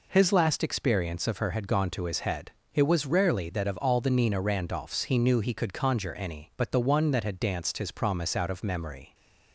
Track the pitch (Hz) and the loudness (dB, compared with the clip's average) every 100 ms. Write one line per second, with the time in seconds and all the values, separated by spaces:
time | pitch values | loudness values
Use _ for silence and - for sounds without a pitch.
0 | _ 190 190 190 160 - 156 - 135 104 | _ 2 4 4 4 2 -4 -2 2 2
1 | 85 85 - 101 101 95 101 104 95 - | 0 -2 -4 -2 -2 -2 0 0 0 -2
2 | 87 85 104 78 - _ _ - 143 165 | -4 -2 -4 -4 -8 _ _ 0 2 2
3 | 135 175 196 110 85 101 98 95 135 123 | 2 2 2 2 -2 -2 -2 -2 0 2
4 | 131 127 117 101 101 101 87 85 78 - | 2 2 4 2 0 0 -2 -4 -6 -6
5 | - 127 123 123 104 113 110 - 131 123 | 0 2 4 2 0 -2 -4 -2 0 0
6 | 92 - 92 78 76 - 120 131 123 147 | -4 -6 -6 -6 -14 -6 0 2 2 2
7 | 156 127 104 92 107 90 - - 98 - | 2 0 -2 -2 -2 -2 -4 -6 -8 -2
8 | 110 90 85 104 87 92 104 87 80 67 | -2 0 -2 -2 -2 -2 -2 -2 -4 -10
9 | 67 _ _ _ _ | -16 _ _ _ _